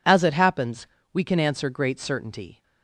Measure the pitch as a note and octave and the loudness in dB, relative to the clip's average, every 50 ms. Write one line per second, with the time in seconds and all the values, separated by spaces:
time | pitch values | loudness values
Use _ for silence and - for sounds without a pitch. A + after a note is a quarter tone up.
0 | _ E3+ F#3+ F#3 F3 E3 C#3 E3 F#3 F#3 - - B2+ A#2+ A2+ - - _ _ _ | _ 4 4 6 4 2 2 4 2 2 2 0 -6 -6 -8 -12 -16 _ _ _
1 | _ _ _ F#3 F#3 - F#3 E3+ D#3 D3 C#3 - - C3+ B2+ - C#3+ B2+ C3+ - | _ _ _ -4 -2 0 0 2 2 0 -2 -2 -6 -6 -4 -2 -2 -2 -2 -4
2 | - - C#3 A#2+ A#2 A2 G2+ G#2+ F#2+ E2 - _ _ _ _ _ | -6 -6 -6 -6 -6 -10 -12 -12 -14 -14 -16 _ _ _ _ _